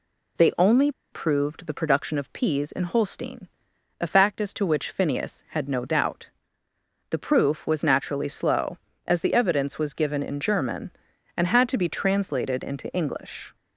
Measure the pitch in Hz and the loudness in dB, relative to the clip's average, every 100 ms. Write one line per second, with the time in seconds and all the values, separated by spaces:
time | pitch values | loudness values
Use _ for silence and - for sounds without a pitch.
0 | _ _ _ - 165 - 190 247 285 - | _ _ _ 2 4 6 4 6 2 -2
1 | _ - 165 143 147 - 165 147 151 143 | _ -4 0 0 -2 -6 -10 -6 2 2
2 | - 147 135 - 226 139 147 - 175 233 | 2 -4 -6 -2 0 0 -2 -4 -2 0
3 | 202 - - - 175 _ _ _ _ _ | -2 -4 -10 -10 -18 _ _ _ _ _
4 | 170 196 202 - 208 - 190 151 - - | 2 4 4 0 -8 -2 0 0 0 -2
5 | 175 123 - - _ 156 139 131 139 156 | 0 0 -4 -12 _ -6 -2 -4 0 0
6 | 80 - - _ _ _ _ _ _ _ | 0 -4 -20 _ _ _ _ _ _ _
7 | _ 156 - 285 147 156 - 156 156 135 | _ -6 2 4 4 0 -2 0 2 2
8 | - 143 143 - 165 131 - - _ _ | 0 -4 -6 -2 0 0 -2 -8 _ _
9 | - 180 180 240 214 151 139 - 151 - | -2 0 2 2 2 0 -2 -2 -4 -2
10 | 147 143 - 143 - 202 127 87 - _ | -2 -2 -4 -4 0 0 0 -4 -8 _
11 | _ _ _ - 175 233 247 226 175 - | _ _ _ -2 2 2 2 0 -2 0
12 | 190 202 190 131 120 127 - 139 - 185 | 0 0 0 -2 -2 -2 -4 -6 -4 -2
13 | 151 - - - - _ _ | -2 -4 -10 -14 -16 _ _